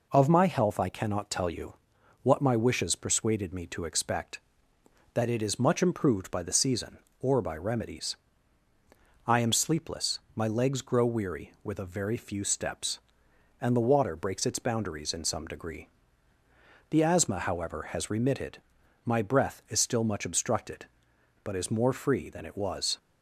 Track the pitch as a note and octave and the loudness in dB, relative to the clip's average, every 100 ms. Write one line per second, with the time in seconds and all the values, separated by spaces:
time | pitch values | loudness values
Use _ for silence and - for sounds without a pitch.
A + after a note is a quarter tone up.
0 | _ C#3 C#3 E3+ F#3+ - G#2 - F#2+ - | _ 4 6 6 4 2 0 2 -4 -2
1 | A2 G2+ G2+ - F2+ D2+ - - _ _ | -2 -2 -4 -2 -2 -4 -10 -14 _ _
2 | _ _ A#2+ C#3 C#3 A#2 A#2+ A#2+ F2+ - | _ _ 2 4 4 4 2 2 -2 -4
3 | - - A2+ A2 F#2 F2+ E2+ - E2 - | 0 0 2 0 -2 -6 -8 -8 -2 -2
4 | - F2 - - _ _ _ _ _ _ | -2 -4 -4 -16 _ _ _ _ _ _
5 | _ - A#2 A#2 G#2+ - B2+ F3 F3+ - | _ -2 0 0 -2 2 2 4 0 4
6 | D3+ G2+ - F#2 F2 - C#3 A2+ A#1+ - | 2 2 -2 -6 0 0 2 0 -4 -14
7 | _ _ B2+ C3+ F2+ D#2 F#2+ A#2 E2+ D#2+ | _ _ 0 2 0 -4 -2 -2 -4 -8
8 | - - _ _ _ _ _ _ _ - | -8 -8 _ _ _ _ _ _ _ -20
9 | _ _ - A#2+ A#2 - - D#3+ - - | _ _ 0 2 2 2 0 -2 -4 -6
10 | - - _ A2 A2 A2 C3 C3+ - B2 | -6 -6 _ -4 -2 2 0 0 0 2
11 | A#2+ A#2 F#2+ D2 - - G#2 G2+ F#2 F#2+ | 2 0 -4 -6 -10 -12 -8 -8 -8 -4
12 | G2+ A2+ - G2+ G2 - D2 - - - | -4 -4 -4 -4 -2 -2 -4 -6 -6 -8
13 | _ _ _ _ _ _ B2 B2 A2+ C#3+ | _ _ _ _ _ _ 0 2 4 4
14 | G#2+ D#2+ G2 F#2+ B2+ - B2 A2+ F#2+ D2+ | 2 -2 -4 -2 -2 -2 -2 -2 -4 -6
15 | D2+ E2 D#2+ D#2+ D2+ D2+ E2 D2+ - _ | -8 -4 -4 -4 -8 -10 -10 -10 -16 _
16 | _ _ _ _ _ _ - - _ D#3 | _ _ _ _ _ _ -20 -20 _ 2
17 | D#3 F3 - F#2 G2 F2 E2 D#2 - - | 4 4 2 -2 -2 -2 -4 -6 -6 -6
18 | - G#2+ B2+ B2+ D2 - _ _ _ _ | -2 0 0 0 -4 -10 _ _ _ _
19 | - A#2 G2+ C3+ G2 - _ A2 - A#2+ | 0 0 4 2 2 -4 _ -2 0 2
20 | A2+ G#2 - - - G#2+ - - - _ | 0 -2 -2 -2 2 0 -2 -14 -16 _
21 | _ _ _ _ - F#2 F2 A2 B2 B2 | _ _ _ _ -6 -4 -2 2 2 2
22 | - A2+ - - - - G2 D2+ - - | 0 0 -2 -12 -12 -6 -4 -2 -4 -6
23 | _ _ | _ _